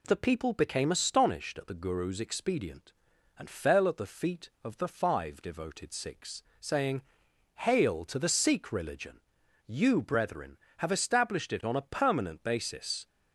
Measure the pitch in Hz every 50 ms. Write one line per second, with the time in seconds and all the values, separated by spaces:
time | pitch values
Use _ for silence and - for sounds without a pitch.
0 | _ - 202 - - 247 254 226 - 254 220 - 156 - - 131 135 151 175 175
1 | - - - 262 262 180 95 - - - - - - - 98 82 87 92 90 90
2 | 90 92 95 95 113 - - - _ 190 185 156 - 80 67 71 _ - _ _
3 | _ _ _ _ _ _ _ - 165 - - - - 139 175 196 190 180 151 -
4 | 104 - - - - 175 180 170 - - _ _ - 120 107 _ 180 175 - -
5 | - 180 156 98 82 78 71 73 - 87 78 82 80 80 78 - 92 82 - -
6 | - - - _ - - - - _ _ _ _ - - 156 143 139 135 135 135
7 | - _ _ _ _ _ _ _ _ _ _ - - 233 254 254 160 113 85 80
8 | 95 - - 131 151 170 - - - - - - - - 117 95 82 76 73 -
9 | - - - - _ _ _ _ _ _ _ _ _ - 107 135 214 269 247 165
10 | 113 - 135 113 110 - 80 73 69 69 69 _ _ _ _ - - 165 196 185
11 | - - 233 240 247 233 214 160 - - 113 92 - 113 120 139 135 _ - -
12 | 277 269 208 135 98 85 78 - _ 117 117 117 - - - 67 - - - -
13 | - _ _ _ _ _